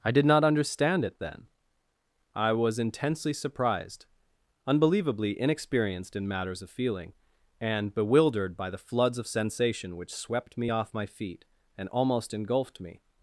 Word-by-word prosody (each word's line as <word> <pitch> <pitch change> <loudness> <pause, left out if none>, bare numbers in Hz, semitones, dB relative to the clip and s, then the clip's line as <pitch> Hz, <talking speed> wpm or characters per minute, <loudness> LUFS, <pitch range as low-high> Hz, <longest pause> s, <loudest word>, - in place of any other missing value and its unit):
I 110 - +2
did 145 +4 +6
not 150 +1 +8
understand 150 +2 +3
it - - -8
then. - - -10 0.9
I 110 +1 +2
was 115 +1 +1
intensely 145 +7 -1
surprised; 125 - -3 0.6
unbelievably 140 - +2
inexperienced 115 -10 -1
in 100 -1 -4
matters 95 -1 -4
of 95 - -14
feeling; 110 -10 -4 0.5
and 105 -2 -2
bewildered 110 - +4
by 95 -1 -5
the 100 - -8
floods 120 +4 +1
of 120 - -6
sensation 110 -3 -1
which 90 0 -11
swept 120 -3 -5
me 120 -1 -1
off 110 -1 -2
my 105 -2 -3
feet 100 -3 -11 0.3
and 95 0 -8
almost 120 -2 0
engulfed 120 +5 -2
me. 85 -3 -15
115 Hz, 150 wpm, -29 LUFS, 100-135 Hz, 0.9 s, not